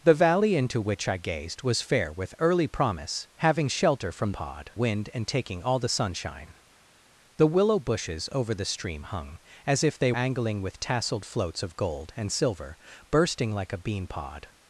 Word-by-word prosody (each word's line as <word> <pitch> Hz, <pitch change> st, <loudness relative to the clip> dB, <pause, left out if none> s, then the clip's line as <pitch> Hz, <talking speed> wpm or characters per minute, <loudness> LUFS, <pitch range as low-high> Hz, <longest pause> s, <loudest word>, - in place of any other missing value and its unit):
The 165 Hz, -1 st, +9 dB
valley 180 Hz, +5 st, +6 dB
into 125 Hz, -5 st, +1 dB
which 105 Hz, -1 st, -2 dB
I 95 Hz, -, +1 dB
gazed 85 Hz, -2 st, -6 dB
was 120 Hz, -4 st, +2 dB
fair 85 Hz, -8 st, +1 dB
with 95 Hz, +4 st, -7 dB
early 165 Hz, -1 st, +4 dB
promise, -, -, -2 dB
having 160 Hz, -2 st, +3 dB
shelter 135 Hz, +1 st, +2 dB
from 105 Hz, -3 st, -2 dB
pod -, -, -9 dB
wind 105 Hz, -2 st, -1 dB
and 110 Hz, -4 st, -4 dB
taking 105 Hz, -8 st, -2 dB
all 130 Hz, +1 st, +2 dB
the 120 Hz, -1 st, -2 dB
sunshine. 95 Hz, -6 st, -2 dB, 0.8 s
The 155 Hz, -, +8 dB
willow 195 Hz, +6 st, +5 dB
bushes 90 Hz, -, -3 dB
over 120 Hz, -4 st, -1 dB
the 100 Hz, -, -5 dB
stream 80 Hz, -9 st, -4 dB
hung 80 Hz, -3 st, -9 dB, 0.3 s
as 140 Hz, 0 st, +4 dB
if 155 Hz, -, +2 dB
they 130 Hz, -3 st, +4 dB
angling 120 Hz, -4 st, -1 dB
with 95 Hz, -1 st, -7 dB
tasseled -, -, -1 dB
floats -, -, -3 dB
of -, -, -7 dB
gold -, -, -4 dB
and 105 Hz, -3 st, -5 dB
silver, -, -, -1 dB, 0.3 s
bursting 150 Hz, -6 st, +3 dB
like 100 Hz, -2 st, -5 dB
a -, -, -2 dB
bean 95 Hz, 0 st, -5 dB
pod. -, -, -10 dB
115 Hz, 180 wpm, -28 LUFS, 100-145 Hz, 0.8 s, The